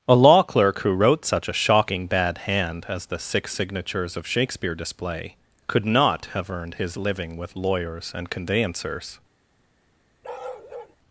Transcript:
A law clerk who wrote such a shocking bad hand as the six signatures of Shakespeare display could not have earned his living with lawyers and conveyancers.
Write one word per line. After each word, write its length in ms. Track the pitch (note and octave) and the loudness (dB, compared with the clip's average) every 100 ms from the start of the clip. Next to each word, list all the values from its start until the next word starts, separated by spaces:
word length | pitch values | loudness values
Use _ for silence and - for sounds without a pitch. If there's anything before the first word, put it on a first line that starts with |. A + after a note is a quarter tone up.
| - | 6
A 80 | |
law 260 | B2 C3+ F3+ | 8 10 10
clerk 380 | - - G2 - | 6 4 4 4
who 140 | G#2 | -2
wrote 320 | F#2 G#2+ D#3+ | 4 4 4
such 220 | - F2+ - | 0 -2 -2
a 60 | |
shocking 540 | - - G#2+ - F#2 F2+ | -2 4 4 4 -4 0
bad 320 | F#2+ F2 E2+ | 0 0 -2
hand 480 | - G2 F2 E2 - | -2 -2 -2 -6 -8
as 160 | F#2 | -10
the 140 | - F2 | -6 -10
six 340 | - G#2 - | -2 -4 -2
signatures 640 | - F#2+ G2 - G2 F2 - | -6 -4 -6 -6 -6 -6 -8
of 80 | |
Shakespeare 480 | - A#2+ B2+ - F2 | -4 -2 -2 -4 -6
display 600 | E2 E2 - F2 D#2+ E2+ _ _ _ - | -6 -8 -8 -8 -8 -10 _ _ _ -2
could 180 | A#2+ | -2
not 440 | G#2+ A#2+ C#3+ E2+ - | 2 2 2 0 -6
have 160 | G2+ F2 | -8 -6
earned 240 | F2+ E2+ | -8 -10
his 220 | - G#2 F#2+ | -8 -8 -4
living 400 | G2 F#2 E2 E2 | -4 -4 -8 -8
with 200 | F2 F#2 | -10 -4
lawyers 580 | F#2 F#2+ E2+ E2 - F2+ | -2 -2 -4 -10 -10 -10
and 140 | F2 | -8
conveyancers. 920 | - F2+ G#2 G2+ D#2+ - - - - _ _ _ _ _ _ _ _ _ _ B4+ B4 - - - A#4+ A4 _ _ | -8 -2 0 0 -4 -8 -10 -12 -20 _ _ _ _ _ _ _ _ _ _ -16 -12 -12 -14 -16 -16 -16 _ _